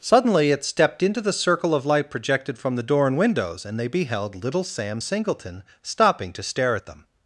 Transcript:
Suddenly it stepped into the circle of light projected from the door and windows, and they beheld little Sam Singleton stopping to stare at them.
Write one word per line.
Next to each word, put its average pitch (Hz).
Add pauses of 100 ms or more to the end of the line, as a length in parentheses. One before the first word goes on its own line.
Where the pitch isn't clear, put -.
Suddenly 220
it 139
stepped -
into 208
the 202
circle 170
of 131
light 147
projected 131
from 127
the 123
door 139
and 131
windows, 120
and 107
they 117
beheld 107
little 139
Sam 107
Singleton 113 (180)
stopping 170
to 101
stare 127
at 98
them. 73 (200)